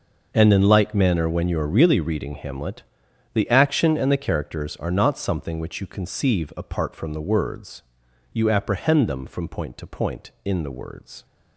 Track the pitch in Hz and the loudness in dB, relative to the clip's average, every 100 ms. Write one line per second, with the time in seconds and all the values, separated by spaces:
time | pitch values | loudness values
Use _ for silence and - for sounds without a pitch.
0 | _ _ _ 113 107 98 98 107 104 104 | _ _ _ 4 6 8 6 6 4 2
1 | 92 87 82 85 87 82 76 98 175 113 | 2 2 0 0 0 0 0 4 4 4
2 | 78 78 71 73 71 67 80 - _ _ | 0 -4 -6 -8 -8 -6 -8 -10 _ _
3 | _ _ _ 117 - 123 143 - 165 156 | _ _ _ -2 2 4 2 2 0 2
4 | 135 139 - 80 73 78 76 - 85 90 | 0 0 0 -2 -2 -6 -6 -6 -2 2
5 | 120 143 - 80 - 82 80 - 95 - | 2 0 -4 -4 -4 -6 -6 -8 -8 -8
6 | 90 - 139 98 78 - - - - - | -8 -2 0 0 -2 -8 -8 -4 -4 -6
7 | 78 78 80 107 64 52 - - _ _ | -8 -6 0 0 0 -6 -14 -20 _ _
8 | _ _ _ 113 110 104 - 98 - 160 | _ _ _ -2 2 0 0 -2 2 2
9 | 98 65 67 - 85 - 73 60 85 - | 2 -2 -6 -8 -6 -6 -8 -10 -16 -4
10 | 95 62 - _ 98 92 73 62 50 50 | -4 -4 -14 _ -4 -4 -4 -8 -12 -16
11 | - - _ _ _ | -18 -20 _ _ _